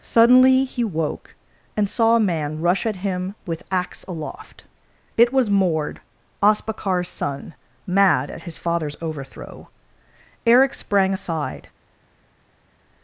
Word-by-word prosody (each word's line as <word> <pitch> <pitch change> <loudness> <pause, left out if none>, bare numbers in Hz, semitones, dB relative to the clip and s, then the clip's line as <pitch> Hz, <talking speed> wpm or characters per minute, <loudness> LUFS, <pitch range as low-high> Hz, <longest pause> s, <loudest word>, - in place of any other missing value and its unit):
Suddenly 255 +3 +5
he 255 -2 -3
woke 165 -8 -4 0.4
and 210 -1 +2
saw 230 +2 +3
a 225 -2 +3
man 155 -4 -2
rush 175 +6 +1
at 215 -3 -1
him 185 0 -3
with 165 -2 -5
axe 180 -1 -2
aloft. 160 -5 -8 0.5
It 235 +1 +5
was 260 -5 +2
Mord, 175 -7 0 0.4
Ospakar's 200 -3 +1
son, 140 -2 -4 0.3
mad 180 -7 +2
at - - -10
his 170 -3 -4
father's 170 -3 -2
overthrow. 155 -5 -8 0.8
Eric 255 +4 +5
sprang 195 -1 +1
aside 165 -5 -3
190 Hz, 120 wpm, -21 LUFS, 165-225 Hz, 0.8 s, Suddenly